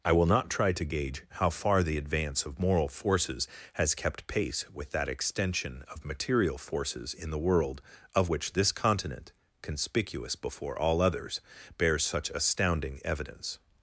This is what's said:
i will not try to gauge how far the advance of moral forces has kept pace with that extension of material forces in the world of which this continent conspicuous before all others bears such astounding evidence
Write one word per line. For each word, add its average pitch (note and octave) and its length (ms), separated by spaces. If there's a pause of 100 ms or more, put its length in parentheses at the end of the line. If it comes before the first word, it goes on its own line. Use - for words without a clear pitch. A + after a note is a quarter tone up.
i F2 100
will E2+ 120
not G2+ 240
try G2+ 220
to F2 140
gauge D2 440
how - 220
far G2 320
the D#2 140
advance D2 480
of C#2+ 140
moral F2+ 280
forces - 600 (260)
has - 200
kept - 340
pace - 440
with D2 200
that D2 160
extension C#2 800
of - 160
material D#2+ 540
forces - 560
in - 160
the D#2 80
world D2+ 440 (340)
of F#2 140
which D#2+ 260
this F#2+ 180
continent G2+ 600 (280)
conspicuous - 760
before C#2 420
all E2 220
others - 400 (360)
bears D#2+ 280
such - 240
astounding D#2+ 760
evidence - 560 (240)